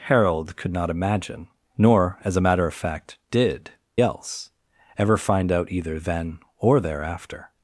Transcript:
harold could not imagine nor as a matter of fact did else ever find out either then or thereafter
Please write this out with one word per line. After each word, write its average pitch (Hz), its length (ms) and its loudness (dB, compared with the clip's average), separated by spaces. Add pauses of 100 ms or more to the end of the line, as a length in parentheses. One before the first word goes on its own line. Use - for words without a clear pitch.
harold 90 500 2
could - 180 -6
not 85 160 -2
imagine 90 580 -4 (300)
nor 107 460 4
as 95 120 -2
a 92 60 2
matter 90 240 4
of 78 80 -4
fact - 440 -10 (120)
did 117 420 -2 (300)
else - 500 -4 (460)
ever 104 200 4
find 95 340 0
out 87 200 0
either 80 280 -4
then 82 400 -6 (200)
or 131 220 4
thereafter 78 720 -8 (120)